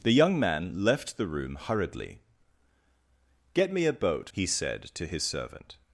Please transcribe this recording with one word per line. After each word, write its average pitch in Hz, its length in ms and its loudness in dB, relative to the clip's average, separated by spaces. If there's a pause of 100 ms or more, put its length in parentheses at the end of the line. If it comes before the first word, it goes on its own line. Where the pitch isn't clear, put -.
The 117 100 6
young 160 260 6
man 90 440 0
left 120 340 2
the 110 100 -2
room 69 280 -6
hurriedly." 67 640 -6 (1300)
Get 185 180 4
me 180 140 0
a 151 80 4
boat," 90 420 0
he 95 120 0
said 58 500 -4
to 82 120 -6
his 82 160 -4
servant. - 540 -8 (160)